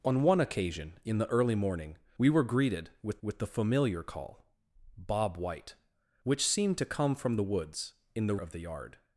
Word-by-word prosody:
On 130 +1 +3
one 180 +1 +7
occasion 85 - -3
in 110 -1 -1
the 115 - +1
early 120 0 +3
morning, 90 -7 -2 0.2
we 125 - +5
were 155 +1 +7
greeted 120 -9 +1
with 105 -1 -5
with 105 -1 -6
the 110 - -4
familiar 110 - +1
call - - -12 0.5
"Bob 105 -1 -2
White," 90 -3 -7 0.5
which 140 +2 +3
seemed 200 -3 +3
to - - -2
come 145 -3 +2
from 125 -5 -1
the 100 -1 0
woods 80 -6 -3 0.2
in 110 -1 -1
the 105 -1 +1
of 85 -3 -11
the 85 - -9
yard. 80 -3 -11
105 Hz, 190 wpm, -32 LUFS, 90-130 Hz, 0.5 s, one